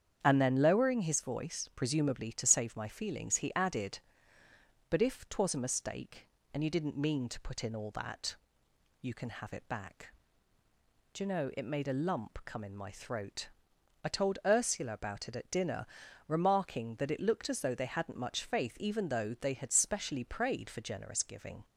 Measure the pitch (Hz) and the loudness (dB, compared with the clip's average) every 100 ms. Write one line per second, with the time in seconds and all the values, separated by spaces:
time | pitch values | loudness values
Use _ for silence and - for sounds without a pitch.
0 | _ _ 143 139 131 131 151 202 262 247 | _ _ 6 8 6 8 8 8 4 2
1 | 160 147 - 110 131 - - - 123 151 | 2 0 -2 -4 -4 -8 -10 -2 0 4
2 | 147 117 113 - - - 117 - 107 - | 2 0 -4 -2 4 4 4 -4 -8 -4
3 | 214 139 113 - 147 - 185 127 98 - | -4 -4 -2 -2 0 0 0 0 -4 -8
4 | _ _ _ - - - _ _ _ 165 | _ _ _ -20 -20 -20 _ _ _ 4
5 | 247 - - - 190 147 127 - - - | 4 2 -8 0 0 2 0 -2 -4 -8
6 | - - - _ _ 143 156 165 147 143 | -10 -16 -20 _ _ -2 0 0 0 0
7 | 151 147 120 - - - 120 110 107 113 | 0 0 -2 -6 -6 -4 -4 -4 -4 -6
8 | 117 110 - - _ _ _ _ _ _ | -6 -6 -8 -8 _ _ _ _ _ _
9 | 127 113 120 - 110 - - 110 95 - | -8 -6 -8 -8 -8 -10 -6 -6 -6 -16
10 | - - _ _ _ _ _ _ _ _ | -20 -20 _ _ _ _ _ _ _ _
11 | _ - 196 180 139 - 117 147 139 131 | _ -6 -2 0 0 -2 -2 -2 0 0
12 | 170 160 107 - - 113 101 101 98 - | 2 0 -4 -10 -8 -8 -8 -8 -10 -10
13 | - 117 98 - - - _ _ _ _ | -6 -4 -4 -8 -12 -16 _ _ _ _
14 | 160 - 196 190 185 226 240 - 131 104 | -6 0 2 2 4 4 4 -2 -2 -4
15 | 107 101 - 120 - 175 175 113 110 - | -6 -6 -6 -8 -2 0 0 -2 -6 -14
16 | - - - 160 185 196 180 131 113 113 | -18 -20 -2 4 6 6 2 -4 -4 -2
17 | 139 156 196 220 - 262 135 123 127 - | -2 2 2 0 -2 -2 0 0 -2 -2
18 | - - 123 - - 233 123 - 208 220 | -4 -4 -4 -4 -2 -2 -2 -2 -2 0
19 | 180 120 107 120 139 135 135 - - 202 | 0 0 0 -2 -2 -4 2 2 2 -2
20 | - 135 120 - 254 131 - - - 101 | -2 -4 -4 -2 0 0 -6 -10 -6 -8
21 | 101 - - 101 98 87 - | -4 -4 -4 -6 -12 -12 -14